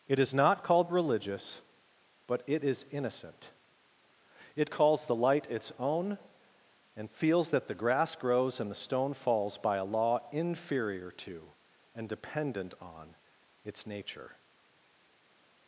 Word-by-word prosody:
It 135 -1 +2
is 135 -1 +4
not 140 +8 +5
called 175 0 +5
religious, 110 - -1 0.7
but 125 0 -2
it 150 +1 0
is 140 0 -1
innocent. 140 -6 -8 1.0
It 150 0 0
calls 150 0 +4
the 120 - +1
light 135 +5 +3
its 115 -2 -5
own, 170 +10 -1 0.8
and 105 0 -11
feels 165 +1 +2
that - - +1
the - - -5
grass 135 +8 +2
grows 125 -3 +1
and 105 -3 -4
the - - -9
stone 135 +2 -1
falls 120 -7 0
by 105 -2 0
a 95 - -2
law 115 +4 0
inferior 135 - -3
to, 85 -4 -14 0.4
and 115 -1 -9
dependent 110 -4 -5
on, 80 -2 -17 0.5
its 105 0 -9
nature. 100 -2 -11
130 Hz, 135 wpm, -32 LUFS, 105-150 Hz, 1.0 s, not